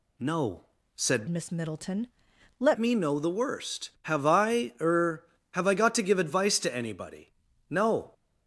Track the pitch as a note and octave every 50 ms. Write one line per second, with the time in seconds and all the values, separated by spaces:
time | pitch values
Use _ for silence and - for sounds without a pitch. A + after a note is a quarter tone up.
0 | _ _ _ _ B2 C#3+ E3 E3 C#3+ G#2+ F2 - - _ _ _ _ _ _ -
1 | - - C3+ A#2 G#2+ E3 E3+ E3+ - - F3+ E3+ E3+ D#3+ D#3 - - - F#3 G3+
2 | A#3+ - _ _ _ _ _ _ - _ _ _ B3 - A3 G#3+ A3+ A#3+ B3 A3
3 | E3+ D3 C#3+ D3 D3 E3+ F3+ G3+ - C#3+ - - - - - - - - _ _
4 | - D#3 D#3+ D3 C#3 D3+ E3 G3 G#3 A3 A#3 A#3+ A#3+ A#3 - - D#3 E3 E3+ E3+
5 | E3+ E3+ D#3+ D#3+ - _ _ _ _ _ - F3+ F3+ G3 G3+ F#3 A3 A#3 A3+ A#3+
6 | G3+ F3+ G#3 F#3 F3+ D3+ - F#3 G3 G#3+ - - - E3 A#2+ B2 A#2+ A2 G2+ F2
7 | F#2+ D#2+ D#2 D2+ D2+ _ _ _ _ _ _ _ _ _ C#3+ F3+ G#3+ A3+ G3+ A#2
8 | - - _ _ _ _ _ _ _